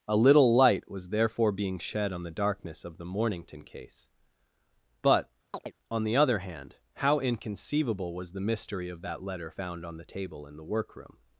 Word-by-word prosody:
A 105 - +1
little 130 +1 +8
light 130 0 +6
was 95 -2 -9
therefore 110 +1 +2
being 95 -2 -3
shed 105 +3 -2
on 90 -1 -6
the 85 - -8
darkness 100 -3 -3
of 85 -2 -11
the 85 - -11
Mornington 90 -6 -4
case. - - -16 0.9
But, - - +4 0.6
on 115 -1 -1
the 110 +3 +1
other 125 -7 +5
hand, 85 -7 -11 0.2
how 145 +2 +3
inconceivable 115 - -2
was 90 0 -8
the 95 +1 -7
mystery 100 -3 -3
of 85 -2 -10
that - - -7
letter 90 -4 -7
found 85 0 -8
on 85 -1 -9
the 85 - -13
table 95 -6 -9
in 75 +1 -16
the 80 - -13
workroom! 110 +6 -6
95 Hz, 180 wpm, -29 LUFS, 85-110 Hz, 0.9 s, little